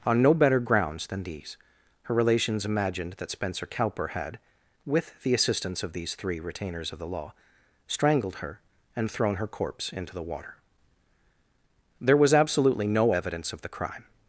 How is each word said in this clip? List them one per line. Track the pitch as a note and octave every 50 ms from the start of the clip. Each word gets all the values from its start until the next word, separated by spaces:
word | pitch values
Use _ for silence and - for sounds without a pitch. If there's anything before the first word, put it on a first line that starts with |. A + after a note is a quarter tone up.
| _
On | B2 A#2 A#2
no | B2+ C#3 E3
better | D#3 D3+ C3+ C3 B2+
grounds | A#2+ - A#2 G#2 F2+ D2+ D#2 D2+ -
than | - F#2+ G2 F#2
these | F2 D#2+ D2 - - - _ _ _ _ _ _ _ _ _ _
her | - A#2+
relations | A#2 A#2 A#2 A#2 A#2 - - A2 G#2+ G2
imagined | G#2 G#2+ G#2+ G2+ F#2+ F2+ F#2 E2+ F2 F#2
that | - F2+ -
Spencer | - _ G#2 F#2 F2+ - -
Cowper | - - - A#2 G#2+ - - D#2+ D#2
had, | - F2+ D2+ D2+ G#2+ - _ _ _ _ _ _ _ _ _
with | C#3+ C#3 D#3+ - - - _
the | - C3 B2
assistance | A2 - - A2 - - F#2 F#2 - -
of | F2 E2
these | F2+ E2+ - -
three | - - F#2+ F2 D#2+
retainers | D#2+ F2 - - G#2+ F#2 E2+ E2 D#2+ D#2
of | E2
the | D#2+ E2
law, | E2 F#2 E2 D2 - - _ _ _ _ _ _ _ _ _ _
strangled | - - - D3 D3 D3+ C3+ G#2 F#2 -
her, | - - C#2+ - - _ _ _ _ _ _ _
and | A#2+ A2+ A2
thrown | - - A#2 G#2 G2+
her | F2+ A2
corpse | G#2 - - F#2+ D2 - - - -
into | - F#2 F2 D#2 -
the | F2+ E2
water. | E2 D#2+ C#2+ - - - _ _ _ _ _ _ _ _ _ _ _ _ _ _ _ _ _ _ _ _ _ _ _ _ _ _ _ _ _
There | - A#2+ C#3+
was | D3 D3 C#3 D3+
absolutely | D3 D3+ D3+ - D3+ C3+ C3+ - - G#2
no | G#2 G#2 A2 A2+ A#2 F#2+
evidence | F2+ F2 F#2 E2 E2+ E2+ - -
of | -
the | - -
crime. | - - E2+ C#2 - - - _ _ _ _